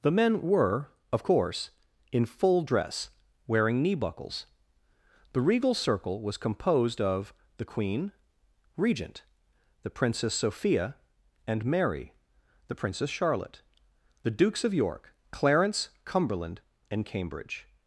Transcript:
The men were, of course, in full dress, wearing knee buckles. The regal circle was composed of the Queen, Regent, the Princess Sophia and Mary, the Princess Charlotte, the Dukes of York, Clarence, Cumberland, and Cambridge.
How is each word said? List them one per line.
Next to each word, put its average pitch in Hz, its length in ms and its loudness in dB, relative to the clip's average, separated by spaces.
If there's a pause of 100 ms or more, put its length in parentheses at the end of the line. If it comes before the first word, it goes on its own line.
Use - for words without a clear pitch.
The 147 100 4
men 220 300 2
were, 143 480 2 (220)
of 117 120 -2
course, 98 480 0 (420)
in 120 140 2
full 180 360 2
dress, 110 480 -2 (360)
wearing 113 360 4
knee 185 120 2
buckles. - 520 -6 (880)
The 123 100 0
regal 240 320 2
circle 101 480 -2
was 104 160 -4
composed 120 640 0
of 98 340 -2 (240)
the - 80 -6
Queen, 117 460 -4 (640)
Regent, 160 480 -2 (580)
the - 80 -8
Princess 117 440 -2
Sophia 117 640 0 (500)
and 110 200 -2
Mary, 123 480 -2 (540)
the - 60 -6
Princess 117 360 -4
Charlotte, - 520 -4 (600)
the 117 80 -2
Dukes 175 340 2
of 214 100 0
York, 104 400 -2 (180)
Clarence, 170 580 2 (140)
Cumberland, 95 580 -2 (280)
and 104 140 -2
Cambridge. - 640 -8 (200)